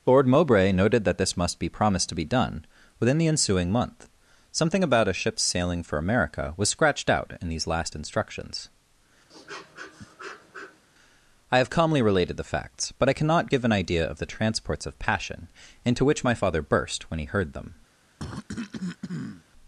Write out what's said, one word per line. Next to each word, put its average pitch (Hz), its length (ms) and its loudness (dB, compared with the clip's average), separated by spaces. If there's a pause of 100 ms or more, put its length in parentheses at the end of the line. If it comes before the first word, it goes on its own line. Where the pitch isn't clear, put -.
Lord 131 200 6
Mowbray 120 440 6
noted 101 340 4
that 90 140 2
this - 180 0
must 87 220 -2
be 85 100 -4
promised 101 400 0
to - 60 -10
be 85 100 -4
done 113 400 -2 (340)
within 131 200 2
the 165 80 2
ensuing 92 440 2
month - 380 -4 (440)
something 170 300 0
about 120 240 4
a 95 60 0
ship's - 300 -4
sailing 87 380 -2
for - 160 -6
America 78 600 -2
was 104 100 0
scratched - 420 0
out - 320 -2
in 90 60 -6
these 80 200 -6
last 80 280 -4
instructions. - 760 -8 (2750)
I 127 60 4
have 127 140 4
calmly 160 320 2
related 95 340 2
the 78 60 -8
facts, - 560 -8
but 127 100 4
I 135 40 2
cannot 156 360 2
give 123 180 0
an 120 60 4
idea 87 340 2
of - 140 -4
the - 80 -4
transports - 580 -4
of - 140 -10
passion - 500 -4 (360)
into 123 200 2
which 147 200 2
my 123 100 4
father 85 260 0
burst - 480 -2
when 82 120 -6
he 76 60 -6
heard 90 260 -2
them. - 240 -14 (1900)